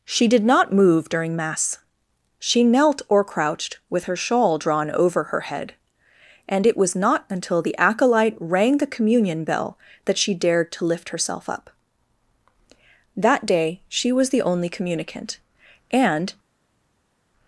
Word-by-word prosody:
She 245 - +2
did 240 -1 +4
not 270 - +4
move 170 -5 +4
during 165 0 -3
Mass; 160 -1 -2 0.6
she 240 -1 +3
knelt 275 +5 +4
or 205 -1 +4
crouched 155 -6 -4
with 180 0 -4
her 180 - -4
shawl 210 -1 +1
drawn 150 -1 -2
over 175 +1 +1
her - - -4
head, - - -9 0.7
and 195 +1 0
it 230 - +5
was 190 -1 +1
not 280 - +1
until 180 -3 -3
the - - -5
acolyte 220 +3 +3
rang 195 +11 +1
the 295 -2 -2
communion 215 - 0
bell 160 -1 -4 0.3
that 195 -1 -1
she 205 +1 +2
dared 170 -2 0
to 175 - -6
lift 170 0 -3
herself 170 0 -4
up. - - -9 1.5
That 225 - +2
day 175 -3 -1
she 245 - -1
was 260 +1 +1
the 255 - +2
only 175 0 -2
communicant, 210 +7 -7 0.5
and 200 -8 +1
190 Hz, 150 wpm, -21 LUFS, 170-235 Hz, 1.5 s, it